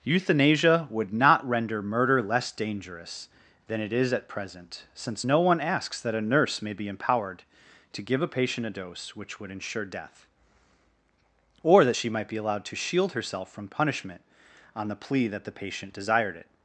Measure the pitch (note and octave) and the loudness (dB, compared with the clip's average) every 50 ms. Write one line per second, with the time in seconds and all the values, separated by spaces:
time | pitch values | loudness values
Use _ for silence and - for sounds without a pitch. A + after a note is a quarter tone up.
0 | _ A#2+ D#3+ F#3 F#3 - E3 C#3+ C#3 D3 D#3 D3 E3+ E3 E3 E3+ D#3 B2 A2 A2 | _ 2 0 2 4 4 4 6 6 6 6 6 6 4 4 4 2 -2 -4 -4
1 | G#2+ F#2 G#2 A2+ C3 C#3+ D#3+ - - B2+ A#2+ A#2 A#2 G#2+ A2+ G#2+ G2 G2+ G#2+ A#2+ | -2 -2 2 6 6 6 6 6 2 -2 -2 0 0 -2 -4 -4 -4 -2 2 2
2 | B2+ B2 C3+ C3 G#2+ G2 A#2 B2 - - - - A2 G#2+ G#2 G2+ F2+ F#2 F2 E2 | 4 4 4 2 2 2 0 0 0 -2 -6 -4 -4 -4 -4 -6 -8 -12 -14 -14
3 | E2+ - - - - _ _ _ _ _ _ _ _ - A2+ A2 G#2+ G2+ A2+ B2 | -14 -14 -14 -16 -16 _ _ _ _ _ _ _ _ -6 -4 -4 -2 -2 0 0
4 | C3 B2+ B2 A2 - - - G#2 G2 F#2 - F2+ F2 F2 - - - _ _ - | 2 2 0 -2 -4 -6 -8 -8 -8 -8 -12 -16 -16 -16 -18 -18 -18 _ _ -10
5 | - B2+ A2 - - B2 C#3+ D#3+ F3 F3+ E3+ E3 C#3+ E3 F#3 C#3 - - - - | -8 -8 -6 -4 0 2 4 4 6 4 4 4 2 -2 -2 -4 -4 -8 -12 -6
6 | - A#2+ A2 A2 G#2+ G#2+ B2+ D3+ C3+ - - - G#2+ G#2 G#2 F#2 G#2+ G2+ G2+ F#2 | -6 -4 -2 -2 0 2 4 4 2 2 -2 -6 -6 -8 -8 -6 -8 -8 -8 -4
7 | - - B2+ A#2+ G2+ F#2+ F2+ - - _ _ _ _ - - - _ _ - - | 0 0 0 0 0 -4 -10 -14 -20 _ _ _ _ -20 -20 -20 _ _ -14 -12
8 | G2+ G#2 B2+ C3 E3+ D#3+ - C3 B2+ B2 - - A#2 A2 G2 G2+ F#2 F2+ F2 - | -4 -2 0 0 0 -2 0 -2 -2 -2 -2 -4 -6 -6 -8 -8 -12 -12 -12 -14
9 | - - - G#2+ G2+ - - - G#2+ F#2+ G2 F#2+ - - - A2+ G#2 F#2+ G#2 F#2 | -14 -14 -12 -14 -14 -14 -12 -14 -12 -12 -12 -12 -10 -8 -6 -6 -6 -6 -8 -12
10 | E2 - _ - - _ _ _ _ _ _ _ _ _ _ _ _ _ _ _ | -12 -14 _ -20 -20 _ _ _ _ _ _ _ _ _ _ _ _ _ _ _
11 | _ _ _ _ _ _ _ _ _ _ _ _ - D#3+ F3+ G3+ D3+ B2 A2+ - | _ _ _ _ _ _ _ _ _ _ _ _ 4 8 8 8 8 6 2 0
12 | - A2+ A2 A2 G#2 - A2 A2 G#2+ G#2+ G#2 G2+ F#2 - - - - - - F3 | -2 -4 -4 -4 -6 -4 -6 -4 -2 -2 -2 -2 -6 -10 -10 -8 -6 -2 0 0
13 | F#3+ F#3+ - B2 G#2+ - - F#2+ F#2 - - G#2 G#2 F#2+ - - D3+ D3 B2 - | 0 0 -2 -6 -6 -4 -8 -8 -10 -10 -12 -14 -14 -8 -2 0 0 0 0 -4
14 | - F#2+ F2 - _ _ _ _ - - - - - - _ A2 G#2+ G#2 G2+ - | -10 -12 -16 -16 _ _ _ _ -20 -20 -20 -20 -20 -14 _ -6 -6 -6 -6 -8
15 | - - C#3 C3+ A#2+ G#2+ G2+ G2 - G#2+ - - G2+ F#2+ - - - F#2+ - G2+ | -6 -2 0 2 2 0 -2 -6 -8 -10 -12 -10 -10 -10 -10 -10 -12 -12 -12 -10
16 | G2 G#2 A2 A#2 A2+ G2 E2 E2 - _ _ _ | -2 2 2 2 2 0 -6 -10 -18 _ _ _